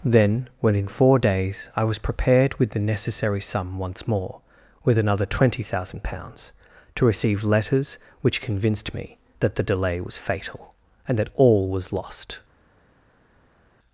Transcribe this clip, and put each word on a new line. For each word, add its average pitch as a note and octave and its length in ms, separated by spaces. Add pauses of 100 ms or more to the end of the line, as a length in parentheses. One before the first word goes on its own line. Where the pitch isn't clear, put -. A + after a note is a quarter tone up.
Then, A2+ 460 (120)
when A2 120
in G2+ 140
four C3+ 320
days F#2+ 560
I A2 80
was A2 160
prepared B2+ 560
with A#2+ 160
the - 80
necessary G#2 600
sum F#2+ 380
once F#2 300
more, G2+ 340 (420)
with A#2 140
another G#2 300
twenty A#2+ 340
thousand F#2+ 400
pounds, - 500 (440)
to C3 100
receive G#2+ 380
letters A2 560 (220)
which - 200
convinced G#2 540
me - 240 (220)
that A2 140
the G#2+ 80
delay F#2 380
was - 160
fatal, - 560 (340)
and A#2+ 120
that G#2+ 160
all G#2+ 340
was F#2 240
lost! - 460 (1500)